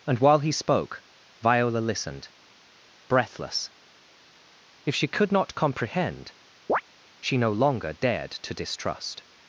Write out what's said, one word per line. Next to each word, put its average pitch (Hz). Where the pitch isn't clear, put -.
And 127
while 147
he 151
spoke, -
Viola 120
listened, 98
breathless. -
If 147
she -
could 208
not 190
comprehend, 120
she -
no 117
longer 104
dared 85
to -
distrust. -